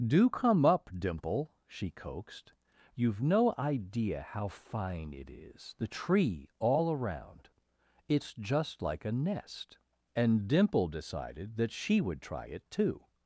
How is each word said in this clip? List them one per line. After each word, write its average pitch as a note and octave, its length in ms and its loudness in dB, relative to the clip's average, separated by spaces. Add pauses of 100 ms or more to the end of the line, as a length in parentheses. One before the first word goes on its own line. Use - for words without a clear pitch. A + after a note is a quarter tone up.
"Do E3+ 280 6
come G3+ 360 4
up, - 320 4
Dimple," F#2 540 -2 (160)
she - 240 -8
coaxed. - 600 -12 (420)
"You've A2+ 260 0
no G3+ 380 4
idea G#2+ 640 -2
how G#2 240 -6
fine F2+ 680 -6
it C#2 160 -12
is, - 480 -18
the A2+ 120 -4
tree B2 600 0 (120)
all D#3 320 2
around. G2+ 560 -6 (580)
It's - 260 0
just A#2+ 480 -2
like D#2+ 240 -2
a G#2+ 60 -2
nest," - 680 -4 (380)
and A2+ 320 4
Dimple C#3 400 4
decided D#2 680 -8
that A2+ 160 0
she - 280 0
would D2+ 200 -2
try B1+ 260 -8
it - 240 -12
too. - 380 -2 (180)